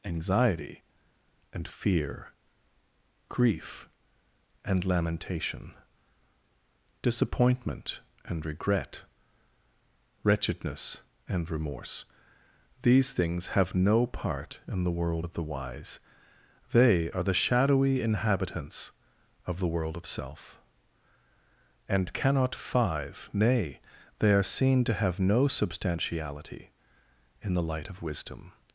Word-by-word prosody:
Anxiety 90 -1 0 0.7
and - - -7
fear, 85 -8 -2 1.0
grief 120 -9 0 0.8
and 95 -3 +1
lamentation, 85 -2 -3 1.3
disappointment 125 +1 +1 0.2
and 80 -2 -5
regret, 95 +5 -2 1.2
wretchedness - - +1 0.3
and 85 -3 -3
remorse, 75 -4 -4 0.8
these 130 +2 +7
things 90 -6 0
have 95 -1 +1
no 105 +6 +4
part 125 - -6
in 90 -2 -2
the 90 - 0
world 85 0 -2
of 85 - -7
the 85 - -4
wise. 65 -5 -5 0.7
They 110 -9 +5
are 90 -1 -2
the 95 - +1
shadowy 135 +6 +4
inhabitants 100 -8 -1 0.5
of 90 0 -4
the 90 - +1
world 80 -1 -3
of 85 - -10
self, - - -4 1.3
and 95 -2 0
cannot 135 -1 +2
five, 80 - -2
nay, 105 - +1 0.4
they 105 -1 +5
are 100 - +5
seen 130 +5 +6
to 115 -2 +1
have 95 -2 -1
no 110 +9 +4
substantiality, 85 - -3 0.7
in 95 - -3
the 90 - +1
light 80 -2 -4
of 95 -2 -13
wisdom. 75 -3 -4
90 Hz, 100 wpm, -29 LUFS, 85-115 Hz, 1.3 s, these